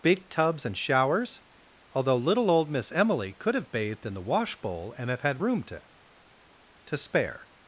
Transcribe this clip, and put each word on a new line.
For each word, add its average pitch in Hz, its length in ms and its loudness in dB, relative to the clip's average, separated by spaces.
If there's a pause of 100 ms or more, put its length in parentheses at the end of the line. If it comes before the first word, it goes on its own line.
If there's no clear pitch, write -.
Big 185 280 2
tubs 160 360 0
and 104 100 -4
showers, 147 640 2 (520)
although 131 240 4
little 196 320 2
old 160 200 4
Miss 139 220 -2
Emily 156 420 2
could - 200 -2
have 233 180 -4
bathed 107 340 -4
in 101 100 -6
the 95 80 -8
washbowl 107 720 -4
and 123 120 -4
have 127 120 -4
had 143 220 -2
room 220 240 0
to - 180 -12 (1000)
to 147 120 -6
spare. - 520 -2 (180)